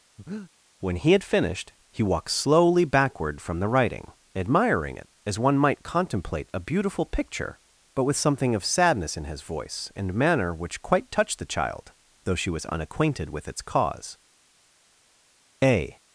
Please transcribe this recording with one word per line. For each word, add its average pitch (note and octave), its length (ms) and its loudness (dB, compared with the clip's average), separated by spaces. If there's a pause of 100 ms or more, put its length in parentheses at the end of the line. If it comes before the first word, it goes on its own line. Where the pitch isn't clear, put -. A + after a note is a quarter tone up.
(800)
When F#2 140 0
he G#2+ 160 4
had G3 140 4
finished, G2+ 480 -2 (180)
he - 120 -2
walked F2 280 0
slowly F3 540 4
backward B2+ 560 0
from E2+ 180 -4
the G2 80 0
writing, A2 460 0 (200)
admiring F#2+ 640 0
it - 160 -14 (160)
as G#2 140 -4
one C#3 180 4
might C#3 240 2
contemplate A2 720 -4
a F#2+ 60 -4
beautiful F3+ 460 -2
picture, - 540 -6 (360)
but C3+ 80 2
with C#3 120 2
something C3+ 380 2
of G#2 100 0
sadness D3 540 2
in D#2+ 60 -8
his D2 180 -10
voice - 540 -8
and F#2 180 -4
manner A#2 400 2
which E2+ 300 -8
quite - 260 0
touched - 300 -2
the - 140 -10
child, G#1 420 -4 (320)
though F#2 100 2
she - 140 -4
was D#2+ 160 -4
unacquainted E2 640 -2
with D2+ 180 -8
its - 140 -10
cause. - 560 -2 (1500)
'A G2 340 2 (160)